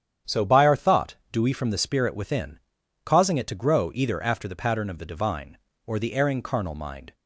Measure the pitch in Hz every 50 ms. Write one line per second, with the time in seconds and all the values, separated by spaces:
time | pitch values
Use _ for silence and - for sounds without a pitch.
0 | _ _ _ _ _ - - 117 104 95 131 135 143 147 147 - - 190 185 110
1 | 62 - - _ _ _ - 117 113 127 139 - 131 117 101 92 - - 139 135
2 | 127 107 - 98 101 - 147 127 80 69 - - _ _ _ _ _ _ _ _
3 | _ - 156 170 190 190 175 135 110 - - 87 113 143 160 135 92 82 - 123
4 | 135 117 98 80 90 117 117 - - 98 90 - - 120 113 110 107 101 90 78
5 | 85 82 85 78 104 107 87 73 69 69 78 _ _ _ _ _ _ - 113 107
6 | 113 113 104 131 143 147 135 127 113 - - 117 98 82 76 76 76 71 69 69
7 | 64 - _ _ _